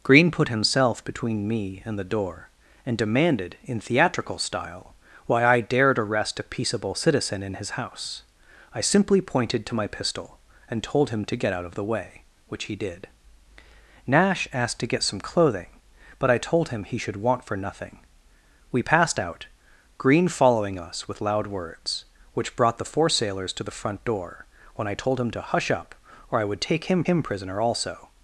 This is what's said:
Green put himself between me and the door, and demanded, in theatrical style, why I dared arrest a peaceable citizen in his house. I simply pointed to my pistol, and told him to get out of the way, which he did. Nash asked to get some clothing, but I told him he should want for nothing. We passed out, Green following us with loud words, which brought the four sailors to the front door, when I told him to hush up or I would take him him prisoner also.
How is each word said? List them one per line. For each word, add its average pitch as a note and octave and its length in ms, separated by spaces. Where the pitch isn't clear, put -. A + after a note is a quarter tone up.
Green E3 280
put D#3 180
himself A2+ 540
between G#2+ 440
me G2 380
and A2 120
the G2 60
door, F#2 460
and A#2+ 120
demanded, A2+ 640
in A#2+ 160
theatrical B2 600
style, F2 560
why A#2+ 180
I B2 160
dared B2+ 380
arrest G#2+ 400
a B2+ 40
peaceable G#2 520
citizen A#2+ 480
in G2 120
his - 160
house. - 520
I A#2 80
simply G3+ 400
pointed B2 440
to - 100
my G#2+ 120
pistol, - 520
and A2+ 140
told C#3+ 280
him G#2+ 140
to - 100
get A#2+ 180
out F2+ 120
of F2 100
the G#2 80
way, G2+ 400
which - 180
he G#2+ 100
did. F#2+ 340
Nash F3 440
asked A#2+ 280
to A#2+ 80
get A2+ 160
some G2 180
clothing, A#2+ 580
but B2+ 140
I A#2+ 80
told E3 300
him G#2+ 140
he - 140
should G2+ 200
want A#2+ 280
for G#2 120
nothing. F#2+ 420
We B2 100
passed D#3+ 380
out, F2 280
Green D#3 280
following A2 520
us - 280
with - 140
loud G#2 240
words, F#2+ 600
which - 220
brought A#2 240
the - 60
four D#3 240
sailors F#2+ 440
to - 100
the G#2 80
front - 320
door, F#2+ 440
when G#2+ 140
I G2+ 80
told C3 240
him A#2+ 120
to G2 100
hush - 280
up E2+ 240
or B2 80
I G#2+ 60
would G2+ 160
take E3 240
him F3+ 180
him F3 180
prisoner G2 400
also. G#2 480